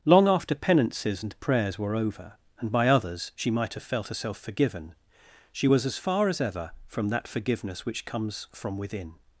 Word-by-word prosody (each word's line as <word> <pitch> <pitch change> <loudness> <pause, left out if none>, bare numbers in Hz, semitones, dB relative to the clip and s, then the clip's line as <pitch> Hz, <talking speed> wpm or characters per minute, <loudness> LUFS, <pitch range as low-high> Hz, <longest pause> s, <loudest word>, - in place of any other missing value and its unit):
Long 180 +4 +9
after 175 -5 +3
penances 120 - +2
and 105 -2 -8
prayers 110 -9 +1
were 105 0 -2
over, 110 -2 -3 0.3
and 115 -3 -4
by 120 0 +4
others 90 -11 +3
she 120 - -1
might 115 -1 -1
have - - -9
felt - - -4
herself - - -5
forgiven, 100 - -2 0.6
she 140 - +2
was 135 -1 +6
as 135 - -2
far 195 +2 +2
as 175 -5 -1
ever 90 -10 -3
from 105 -2 -3
that 120 +2 -2
forgiveness 110 -5 -4
which 115 0 -4
comes 110 -3 -5
from 100 - -7
within. 100 -5 -8
110 Hz, 185 wpm, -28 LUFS, 100-135 Hz, 0.6 s, Long